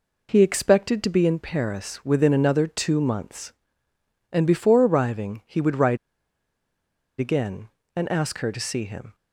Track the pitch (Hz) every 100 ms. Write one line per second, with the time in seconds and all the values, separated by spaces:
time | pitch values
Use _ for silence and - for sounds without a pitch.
0 | _ _ _ 208 190 - - 196 - 226
1 | 202 180 170 160 - 165 113 101 - -
2 | 135 143 147 139 143 139 156 - - 151
3 | 143 107 82 - - _ _ _ _ _
4 | _ _ _ 175 160 170 214 233 247 151
5 | 123 110 101 110 _ 165 151 139 131 120
6 | _ _ _ _ _ _ _ _ _ _
7 | _ - 123 156 107 95 110 _ _ -
8 | 175 170 156 - 117 117 - 123 101 95
9 | - _ _